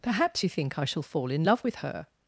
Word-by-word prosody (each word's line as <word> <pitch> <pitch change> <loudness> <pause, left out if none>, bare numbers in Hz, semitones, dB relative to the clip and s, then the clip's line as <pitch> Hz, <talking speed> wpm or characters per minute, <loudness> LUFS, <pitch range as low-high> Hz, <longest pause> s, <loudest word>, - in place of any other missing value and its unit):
"Perhaps 310 - +2
you 190 - +3
think 155 -4 -3
I 145 - +1
shall 155 +3 -1
fall 140 -3 -3
in 145 +4 +1
love 225 +8 +4
with 240 -3 -2
her." - - -7
165 Hz, 265 wpm, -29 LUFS, 145-240 Hz, -, love